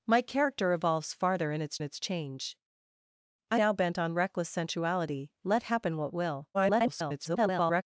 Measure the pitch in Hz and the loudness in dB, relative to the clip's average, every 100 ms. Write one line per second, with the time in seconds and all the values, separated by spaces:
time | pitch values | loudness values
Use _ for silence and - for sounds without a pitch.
0 | - 233 247 269 285 - 185 175 170 160 | 4 2 4 0 0 2 0 2 2 0
1 | 151 - 185 185 151 151 151 - 147 - | -2 -2 0 0 0 -2 -4 -6 -8 -6
2 | - 180 143 131 - - _ _ _ _ | -6 -4 -6 -8 -10 -12 _ _ _ _
3 | _ _ _ _ _ 226 214 208 180 170 | _ _ _ _ _ 2 2 2 0 0
4 | 165 165 190 - 170 - 165 - 165 185 | 0 0 0 -2 -4 -4 -4 -2 0 0
5 | 160 139 143 _ 180 226 - 233 175 160 | -2 -4 -8 _ 0 0 0 -2 0 -2
6 | 147 170 175 139 151 196 196 214 233 - | -4 -2 -2 -4 -4 0 2 4 2 -2
7 | 156 139 - 180 202 185 170 175 - | -6 -6 -4 0 2 2 2 2 0